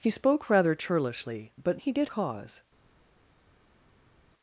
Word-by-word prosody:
He 230 - +2
spoke 275 +6 +2
rather 190 -6 +6
churlishly, 120 - -3
but 175 -1 -1
he 280 - -3
did 290 +2 0
cause. 145 - -6
175 Hz, 110 wpm, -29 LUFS, -, -, rather